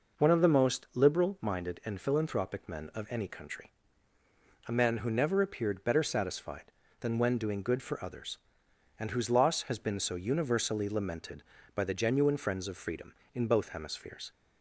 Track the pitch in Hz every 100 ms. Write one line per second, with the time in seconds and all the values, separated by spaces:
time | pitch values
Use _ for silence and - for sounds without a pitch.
0 | _ _ 151 165 170 143 131 - - 123
1 | 143 160 180 196 107 92 87 87 110 98
2 | - 147 156 113 95 - - 82 76 110
3 | 107 120 98 - 73 - - _ _ _
4 | _ _ _ _ _ _ - 120 120 113
5 | 113 113 151 196 196 - 110 98 - 135
6 | 151 113 92 - - 73 - _ _ _
7 | 120 117 123 120 107 101 98 127 - 147
8 | 95 - - - _ _ _ _ _ _
9 | 110 117 110 120 143 - - 113 110 101
10 | - 90 95 151 143 117 - 107 101 104
11 | 98 82 - 78 _ - - - 95 92
12 | 113 135 143 143 - 95 92 90 - 80
13 | - _ _ 123 113 113 - 80 78 -
14 | - - - _ _ _